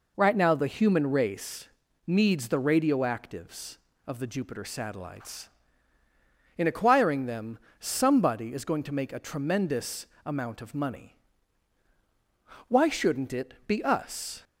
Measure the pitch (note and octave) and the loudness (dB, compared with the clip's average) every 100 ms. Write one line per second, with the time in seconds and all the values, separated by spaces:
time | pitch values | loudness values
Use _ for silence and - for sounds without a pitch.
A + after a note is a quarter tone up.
0 | _ - G3+ G#3 F3 D#3 C#3 - A3 F3+ | _ 2 2 6 4 4 0 2 4 4
1 | C#3+ C#3 A2 G2 - - - _ _ _ | 2 2 0 -2 -12 -14 -18 _ _ _
2 | - F#3 G#3+ E3+ A#2 D3 C#3 D#3+ D#3 C3+ | 0 4 4 2 0 0 4 4 4 2
3 | B2+ A#2 - F2 F2 - - - _ _ | 0 -4 -8 -14 -14 -16 -16 -18 _ _
4 | - A#2+ B2 C3+ - G#2 G2 - G#2+ G2+ | -12 -8 -6 -8 -8 -10 -10 -8 -8 -8
5 | F2+ F#2+ - - - _ _ _ _ _ | -12 -14 -16 -16 -16 _ _ _ _ _
6 | _ _ _ _ _ - E3 D3+ A3 C4+ | _ _ _ _ _ 0 0 2 4 6
7 | G3 C#3 B2+ A#2 A2 A#2 _ _ - - | 4 0 -4 -6 -8 -14 _ _ -8 0
8 | C4 C#4 D#3+ A2 A2+ C3+ - D#3 C#3+ C#3+ | 4 4 4 0 -6 -8 -4 -4 -2 -6
9 | C3 B2+ - D3+ C#3+ G3 F#3 B2+ - - | -6 -8 -8 -6 0 0 0 -2 -4 -10
10 | - _ D3+ C#3+ A#2+ A2 A#2 C#3+ C#3+ A2 | -14 _ -6 -6 -6 -10 -10 -4 -4 -6
11 | - _ _ _ _ _ _ _ _ _ | -18 _ _ _ _ _ _ _ _ _
12 | _ _ _ _ _ - - B3 D#4+ - | _ _ _ _ _ -20 2 4 4 4
13 | F#3+ C3 B2+ B2+ C3 - - G#3 - G#3+ | 0 0 -2 -4 -6 -14 -2 -2 2 -2
14 | - - - - _ _ | -2 -12 -12 -14 _ _